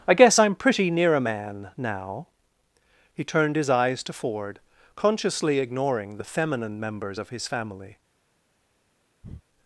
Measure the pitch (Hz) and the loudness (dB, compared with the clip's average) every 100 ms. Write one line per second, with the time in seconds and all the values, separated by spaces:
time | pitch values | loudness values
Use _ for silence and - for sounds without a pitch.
0 | - 185 240 208 214 190 269 240 185 170 | 2 8 8 8 4 4 0 2 0 2
1 | 170 151 120 107 104 101 101 - 120 98 | 4 2 0 -4 -8 -12 -14 -8 -6 -6
2 | 95 104 170 _ _ _ _ _ _ _ | -8 -10 -12 _ _ _ _ _ _ _
3 | _ - 143 160 151 151 139 123 127 127 | _ -12 -2 2 2 0 2 4 2 0
4 | - - 131 107 101 104 _ _ _ - | -8 -6 -6 -4 -8 -12 _ _ _ 0
5 | 208 214 196 - 160 139 127 127 139 120 | 0 2 -2 -2 0 0 -2 -2 -2 -2
6 | 101 104 107 - 160 131 110 107 110 104 | -4 -10 -8 -4 -2 -4 -6 -6 -8 -8
7 | 98 98 101 120 - 127 110 95 98 104 | -8 -8 -10 -10 -8 -8 -8 -12 -16 -20
8 | _ _ _ _ _ _ _ _ _ _ | _ _ _ _ _ _ _ _ _ _
9 | _ _ - - _ _ | _ _ -18 -18 _ _